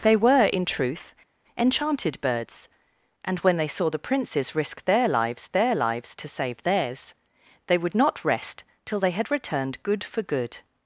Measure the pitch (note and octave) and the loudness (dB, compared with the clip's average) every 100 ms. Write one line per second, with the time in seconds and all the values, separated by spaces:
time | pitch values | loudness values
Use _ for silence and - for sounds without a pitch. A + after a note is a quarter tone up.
0 | A3 A3 A3+ C4+ G#3 F#3 F3 - B2+ D#3+ | 4 6 6 6 4 2 -2 0 -2 -2
1 | - _ _ _ _ - B3 - D4+ D4 | -12 _ _ _ _ 0 0 2 -2 0
2 | E3 - C3+ A#2+ A2+ - - _ _ _ | -2 -2 -2 -2 -4 -10 -10 _ _ _
3 | _ _ - F#3 F#3+ F3 D3+ - E3 D3+ | _ _ -6 2 2 2 0 0 -2 -2
4 | - C4+ B3+ D3 C3 D#3 D3 - - G#3+ | -2 -2 0 -2 -2 -2 -4 -4 0 2
5 | A#3+ B2 A#2 B2 - F#3 A#3+ G3 A#2 A#2 | 4 2 0 -4 -4 0 2 2 0 -2
6 | - - D3 - C3 A#2+ E3+ F#3+ C3 C3 | -6 -10 -10 -4 -4 -2 0 0 0 -6
7 | - _ _ _ _ _ - F3 E3+ G#3 | -12 _ _ _ _ _ 0 0 2 2
8 | C#4+ - D#3 A#2 - - - _ - G#3 | 2 2 0 0 -2 -8 -14 _ -6 0
9 | F#3 F3 A3+ C#4+ - D3 C3+ C3 - G3+ | 0 0 -2 -2 -2 -2 -2 -4 -2 -2
10 | - - F#3+ C#3 A#2+ - _ _ | -2 -6 -2 -2 -2 -8 _ _